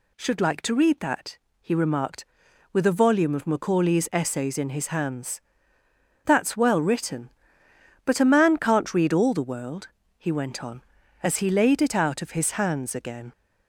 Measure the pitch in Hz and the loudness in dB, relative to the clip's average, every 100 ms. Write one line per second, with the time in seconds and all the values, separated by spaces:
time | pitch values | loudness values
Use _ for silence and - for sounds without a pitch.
0 | _ _ - 226 170 151 - 233 320 285 | _ _ -4 0 0 0 -2 2 2 2
1 | 156 - - - _ _ - 165 160 147 | -2 -6 -8 -20 _ _ -4 0 2 0
2 | 135 - - _ _ _ _ 196 190 180 | -2 -8 -20 _ _ _ _ 0 2 4
3 | 233 208 160 143 165 151 - 185 175 170 | 4 4 2 0 -2 -2 0 2 2 2
4 | 165 175 160 143 135 135 139 143 - 165 | 0 -4 -2 -4 -4 -4 -4 -6 -6 -4
5 | 143 127 120 - _ _ _ _ _ _ | -4 -8 -12 -14 _ _ _ _ _ _
6 | _ _ - 294 - 214 247 185 156 233 | _ _ 0 2 0 0 2 2 0 -2
7 | - 123 120 _ _ _ _ _ _ _ | -4 -10 -14 _ _ _ _ _ _ _
8 | - 254 262 285 330 311 - 220 - 185 | -4 2 4 6 6 4 2 2 2 0
9 | 160 160 254 180 127 123 123 170 - _ | 2 2 2 0 -4 -8 -10 -12 -14 _
10 | _ _ 175 151 135 - 123 123 _ _ | _ _ -4 -4 -4 -8 -12 -14 _ _
11 | _ _ 185 - 196 190 233 277 302 208 | _ _ -4 -2 0 2 4 2 0 0
12 | 156 143 165 165 156 - 196 147 127 123 | 0 -2 -6 -4 -4 -2 -2 -2 -6 -8
13 | 120 120 120 _ _ _ | -10 -12 -16 _ _ _